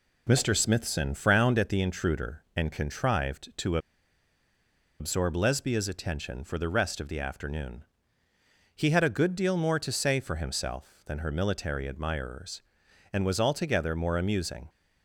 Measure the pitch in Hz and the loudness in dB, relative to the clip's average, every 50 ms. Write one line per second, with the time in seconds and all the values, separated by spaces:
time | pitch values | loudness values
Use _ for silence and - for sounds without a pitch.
0 | _ _ _ _ _ - 113 - - - 104 - - 104 113 110 - - - 87 | _ _ _ _ _ 4 4 6 6 2 2 2 4 4 2 2 2 -2 -2 -2
1 | 76 69 69 - - 107 101 110 117 127 123 110 101 - 104 98 95 92 90 - | -2 -2 -2 2 4 6 6 8 6 6 4 4 2 2 2 2 2 0 0 0
2 | - 90 78 - 60 58 - - _ _ _ - 82 78 - - 78 73 - - | 0 0 0 0 -4 -8 -10 -14 _ _ _ -2 -2 0 0 -2 -4 -4 -2 -2
3 | - 131 113 82 67 67 69 - - - _ - - 98 85 80 - _ _ _ | 0 0 2 2 0 -2 -4 -8 -14 -16 _ -6 -2 0 0 0 -2 _ _ _
4 | _ _ _ _ _ _ _ _ _ _ _ _ _ _ _ _ _ _ _ _ | _ _ _ _ _ _ _ _ _ _ _ _ _ _ _ _ _ _ _ _
5 | 76 - - 95 90 87 78 87 95 123 139 139 - 135 117 110 101 101 92 - | -8 -2 0 2 2 2 2 4 4 4 2 2 -2 0 0 0 0 -2 -6 -6
6 | - 95 80 73 - - 64 64 - - 90 80 82 82 87 117 104 - - - | -4 -4 -4 -4 -6 -8 -8 -10 -8 -6 -4 -2 -2 0 2 0 0 0 -4 -8
7 | 78 71 78 76 69 69 65 - - 71 73 78 71 64 60 67 76 _ _ _ | -8 -6 -6 -6 -6 -6 -8 -8 -8 -6 -4 -4 -6 -6 -10 -14 -18 _ _ _
8 | _ _ _ _ _ _ _ _ _ _ _ _ _ _ _ - - 151 156 175 | _ _ _ _ _ _ _ _ _ _ _ _ _ _ _ -2 0 2 4 4
9 | 165 147 101 - 156 185 180 185 190 185 185 175 160 160 160 156 - 139 127 - | 4 2 4 2 2 2 2 0 0 0 2 2 2 2 0 0 -2 -4 -4 0
10 | - 143 135 135 - - 82 78 78 67 65 - - 64 62 65 - - - _ | 0 0 0 0 -2 -4 -4 -4 -4 -4 -4 -4 -4 -4 -6 -8 -12 -16 -20 _
11 | _ - 78 73 80 78 71 80 98 104 92 - - 80 71 69 67 69 67 69 | _ -8 -6 -4 -4 -2 -2 0 0 0 -2 -2 -4 -6 -4 -4 -6 -6 -8 -6
12 | 78 80 80 73 65 62 64 67 90 - - - _ _ _ _ _ _ _ _ | -4 -4 -4 -4 -6 -8 -10 -14 -14 -14 -14 -16 _ _ _ _ _ _ _ _
13 | _ _ - 101 95 95 92 107 113 131 151 - 175 147 120 87 78 82 82 82 | _ _ -2 0 0 2 2 2 2 2 2 0 -2 0 0 0 2 0 -2 0
14 | 82 85 85 87 90 101 107 95 85 - 62 58 73 78 _ _ _ _ _ _ | 0 0 0 0 0 0 0 0 -2 -4 -8 -10 -14 -18 _ _ _ _ _ _